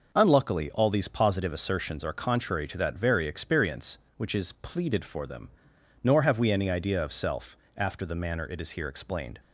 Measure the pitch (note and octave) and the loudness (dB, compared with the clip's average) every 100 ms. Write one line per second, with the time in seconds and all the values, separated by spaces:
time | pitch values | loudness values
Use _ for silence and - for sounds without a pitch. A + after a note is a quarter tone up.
0 | _ - G#3+ C#3+ - F2 D2 - A2 G2+ | _ 4 8 6 4 -2 -2 2 4 4
1 | - - G#2+ F#2 F2+ D2 - F#2 - D2+ | 0 4 4 4 -2 -2 -2 -2 -2 -6
2 | D#2 - - A#2+ - D#2+ F2 F#2+ E2 C2 | -6 -4 -2 -2 0 -4 -4 -2 -4 0
3 | A#2+ G#2+ D2+ - - D#3+ F#2+ B1+ - - | 2 2 0 -4 0 2 2 -2 -8 -10
4 | _ - A2+ G#2+ F2+ - - F3 F3 G2 | _ -8 -4 -2 -2 -6 -8 -6 -2 -2
5 | - D#2+ C#2 B1 - - _ _ _ _ | -2 -8 -8 -10 -14 -20 _ _ _ _
6 | B2 D3 D3 A2+ A#2 G2 G2 F2+ G2 F#2+ | 4 4 4 2 2 2 2 0 0 -2
7 | D2+ - E2+ C#2 - - _ - G2 - | -2 -2 -2 -4 -8 -20 _ -4 -4 -4
8 | F2 E2+ F2 E2+ D#2 D#2+ D#2 - D2 - | -6 -4 -2 -4 -6 -6 -6 -4 -6 -6
9 | - F2 B1+ - _ | -4 -6 -6 -12 _